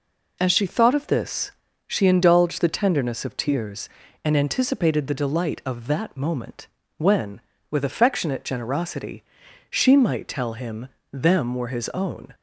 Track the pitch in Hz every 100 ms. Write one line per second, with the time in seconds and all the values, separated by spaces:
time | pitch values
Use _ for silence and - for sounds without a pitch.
0 | _ _ _ _ 185 - 196 - 233 277
1 | - 131 92 - - _ _ _ _ -
2 | 190 185 175 175 175 - 165 - 202 156
3 | 120 117 123 - - 139 107 101 - -
4 | - _ 156 151 143 - 254 247 165 151
5 | 135 139 143 156 175 - 135 120 117 151
6 | 220 135 147 147 - - - _ _ _
7 | 160 202 104 104 _ _ _ 147 135 -
8 | 254 - 156 131 - 127 117 143 175 139
9 | 107 - _ _ - - _ - - 277
10 | 214 123 - - 123 113 120 110 127 _
11 | _ 139 151 180 120 127 120 123 117 -
12 | 190 101 - -